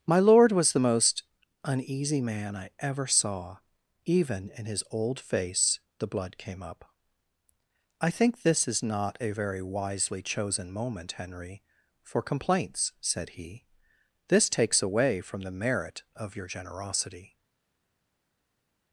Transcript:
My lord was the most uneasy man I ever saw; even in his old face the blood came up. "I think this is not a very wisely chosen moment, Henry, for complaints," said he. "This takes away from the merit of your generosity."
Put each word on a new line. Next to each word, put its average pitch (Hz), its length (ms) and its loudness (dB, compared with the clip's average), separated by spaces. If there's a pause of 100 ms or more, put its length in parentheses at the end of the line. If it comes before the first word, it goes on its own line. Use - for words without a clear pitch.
My 165 140 6
lord 220 320 10
was 180 220 4
the 143 60 4
most 120 460 4 (400)
uneasy 139 580 0
man 104 340 -4
I 95 220 -10
ever 139 300 -4
saw; 95 500 0 (480)
even 135 500 0
in 113 100 -10
his 107 260 -4
old 117 260 -2
face - 640 -2 (180)
the 110 80 -4
blood 95 320 -6
came 95 240 -10
up. - 320 -14 (1040)
"I 170 120 2
think 233 320 0
this 165 260 4
is 117 160 -2
not 104 380 0
a 110 100 -2
very 98 300 -4
wisely 98 600 -4
chosen 98 480 -4
moment, 101 440 -6
Henry, 90 500 -10 (380)
for - 200 -4
complaints," 147 800 -2
said - 400 -6
he. 87 280 -14 (600)
"This 208 220 4
takes - 320 2
away 104 400 2
from 95 220 -10
the 92 160 -8
merit 104 440 -4 (100)
of 104 220 -10
your 95 120 -8
generosity." 92 880 -8 (1600)